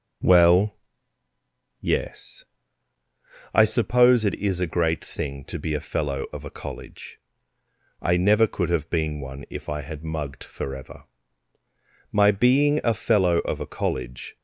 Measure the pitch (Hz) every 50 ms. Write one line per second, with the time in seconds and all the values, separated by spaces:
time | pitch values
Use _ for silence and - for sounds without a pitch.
0 | _ _ _ _ - 92 90 87 87 87 90 92 104 107 _ _ _ _ _ _
1 | _ _ _ _ _ _ _ _ _ _ _ _ _ _ _ _ - 85 80 69
2 | 64 64 - - - - - - - _ _ _ _ _ _ _ _ _ _ _
3 | _ _ _ _ _ _ - - - - - - 110 107 - 123 110 - - 123
4 | 123 123 127 117 107 101 - - 98 101 92 85 92 80 - 87 82 80 82 -
5 | - - - - 80 69 69 69 67 - - 80 78 82 76 73 - - - 85
6 | 76 71 67 69 67 - - 73 71 71 _ - - 73 65 62 65 60 - -
7 | - - - _ _ _ _ _ _ _ _ _ _ _ _ _ _ _ _ _
8 | - 82 90 87 90 101 107 104 113 107 - - 90 78 87 80 76 _ - 82
9 | 78 78 76 73 69 65 67 69 69 _ - 78 - - 76 76 69 73 80 76
10 | 78 80 80 78 73 69 65 _ - - - - 78 69 67 65 64 - 76 73
11 | - _ _ _ _ _ _ _ _ _ _ _ _ _ _ _ _ _ _ _
12 | _ _ - 104 101 104 101 98 127 123 127 139 147 147 147 - - 120 107 -
13 | - - 113 101 92 90 85 85 - - 78 71 76 - - - 101 92 78 65
14 | 62 60 62 - - - - _